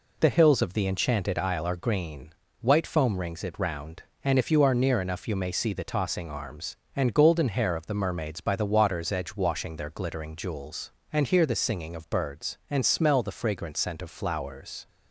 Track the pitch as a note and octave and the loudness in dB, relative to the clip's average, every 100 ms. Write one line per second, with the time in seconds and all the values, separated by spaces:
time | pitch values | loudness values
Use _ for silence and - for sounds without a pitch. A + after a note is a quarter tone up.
0 | _ _ D3+ E3 D#3 C3 G2 A2 F#2+ F#2+ | _ _ 4 8 6 6 2 2 0 2
1 | - A2 F2+ F2 F#2 E2+ E2+ F2 A#2 G2+ | 2 2 0 0 0 0 -2 -2 0 0
2 | E2 D2 E2 _ _ _ A2+ D3+ - D#3+ | -2 -8 -14 _ _ _ 2 2 2 2
3 | B2+ F#2+ E2+ E2 F#2 - F2+ C#2+ D#2 E2+ | 2 0 -2 -4 -8 -2 -2 -2 -8 -12
4 | - _ C#3 C3+ - D#3 C#3 B2 C3 A#2 | -18 _ 0 0 2 4 4 4 2 2
5 | F#2 F2+ - F#2+ F#2 - A2+ F#2 E2+ A2 | 0 -4 -2 -2 -2 -2 -2 -4 -4 -2
6 | F#2 - E2+ D2 C#2+ F2 - - _ - | -2 -4 -6 -8 -10 -10 -12 -14 _ 0
7 | C3 B2+ D#3 E3 C#3 G2 G2+ E2 - G#2 | 2 6 6 6 0 2 0 0 -2 -2
8 | F#2+ F2 D#2 D#2 - G2 G#2 G#2+ G#2 F2+ | 0 -2 -4 -4 -4 -2 2 4 4 0
9 | E2+ F#2 F2+ G#2 F2+ D#2+ E2 D#2 D2+ - | -2 -4 -4 0 0 0 -6 -8 -8 -6
10 | F2 E2 D#2 D#2 F#2+ D2+ C#2+ - - _ | -6 -4 -8 -6 -6 -6 -8 -12 -14 _
11 | _ D3+ C#3+ F3+ D3+ A2+ - F#2+ D#2+ E2+ | _ -2 2 4 4 0 -2 -2 -4 -8
12 | - F#2+ D2+ D2 - - _ C#3+ A#2+ - | -2 -2 0 -6 -12 -12 _ -2 0 2
13 | D#3 C#3 G#2 - A2+ G2 E2 - - D#2+ | 2 2 0 -2 -2 -2 -4 -4 -6 -6
14 | F2 - F#2 D#2+ C#2 C2+ - - - _ | -10 -6 -4 -2 -6 -10 -14 -16 -16 _
15 | _ | _